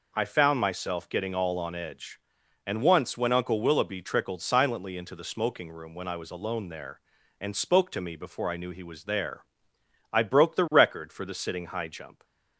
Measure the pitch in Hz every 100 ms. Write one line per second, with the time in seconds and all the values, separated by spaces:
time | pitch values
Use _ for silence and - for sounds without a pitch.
0 | _ - 104 - 143 139 101 92 95 90
1 | - 107 95 92 92 90 85 87 85 71
2 | - - _ _ _ _ - 107 139 180
3 | 123 - 120 123 120 110 120 151 92 92
4 | - 123 107 90 - 127 139 110 95 90
5 | 90 85 87 - 117 - 82 82 80 82
6 | 90 87 82 87 104 117 92 80 69 73
7 | _ _ _ _ 101 101 - 180 180 101
8 | 90 80 87 - 95 87 90 87 85 80
9 | - 104 78 64 _ _ _ _ _ _
10 | _ 113 107 135 160 - 170 147 120 -
11 | 78 - 92 92 - 90 87 92 82 -
12 | 67 - _ _ _